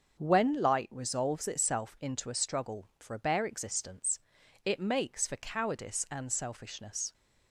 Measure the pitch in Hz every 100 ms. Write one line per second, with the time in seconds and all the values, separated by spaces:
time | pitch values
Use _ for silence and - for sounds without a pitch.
0 | _ _ 156 185 247 294 151 135 - 127
1 | 123 127 131 156 - 135 - 120 110 -
2 | 139 127 123 117 - 139 123 107 95 _
3 | - 113 147 170 226 - 110 - - 131
4 | - - _ _ - - 190 202 196 262
5 | 196 - - - - 226 226 135 104 -
6 | - 139 131 - 123 117 - - 107 -
7 | - _ _ _ _